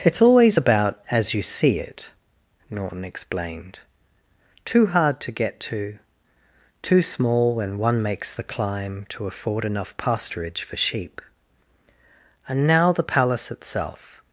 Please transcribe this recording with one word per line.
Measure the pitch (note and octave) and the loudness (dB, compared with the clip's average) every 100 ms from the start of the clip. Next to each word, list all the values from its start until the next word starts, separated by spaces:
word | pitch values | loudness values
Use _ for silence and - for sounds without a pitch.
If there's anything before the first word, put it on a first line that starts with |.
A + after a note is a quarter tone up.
"It's | E3+ - | 2 6
always | A#3 B3 A#3 | 6 8 6
about | G3 B2+ G#2+ G#2 - - | 4 2 2 2 -4 -2
as | A#2+ G#2 | -2 0
you | G#2+ | -4
see | - - D3 E2+ | -4 0 2 2
it," | D#2 - - _ _ _ _ _ _ | -6 -14 -20 _ _ _ _ _ _
Norton | G#2 F#2+ F#2 | -8 -8 -8
explained. | F#2 - - F#2 E2+ E2 F2+ - _ _ _ _ _ _ _ _ | -10 -12 -8 -6 -6 -10 -16 -20 _ _ _ _ _ _ _ _
"Too | - A#3 G#3 | 2 4 4
hard | F3 D#3 C#3 | 4 2 0
to | - | -8
get | A2+ A2 - | -4 -4 -4
to, | - A2 G2+ G#2 _ _ _ _ _ _ _ _ | -8 -6 -6 -10 _ _ _ _ _ _ _ _
too | - F#3 | 2 2
small | E3+ - B2 A#2+ A#2+ | 2 -2 0 2 2
when | A#2 G2 G2+ | 0 -4 0
one | A2 A#2 | 0 2
makes | G#2 G2+ - | -2 -4 -8
the | - | -10
climb | - - G2+ G2+ G2 G2 G2+ | -8 -4 -2 -2 -6 -8 -12
to | - G2+ | -8 -8
afford | - - G#2+ | -6 -4 -2
enough | A2 G#2 F#2 - | -2 -4 -6 -4
pasturage | - A#2 - F2 E2+ F2 | -2 -2 -4 -8 -8 -8
for | - - | -10 -6
sheep. | - - F2 - - _ _ _ _ _ _ _ _ _ _ _ - | -4 -4 -8 -14 -20 _ _ _ _ _ _ _ _ _ _ _ -4
And | C3+ | 0
now | D3 D#3+ F3 | 4 4 4
the | E3+ | 2
Palace | - - B2+ B2 - | 0 2 2 0 -6
itself." | - - G#2 D#2+ - - - _ | -10 -6 -6 -6 -10 -20 -20 _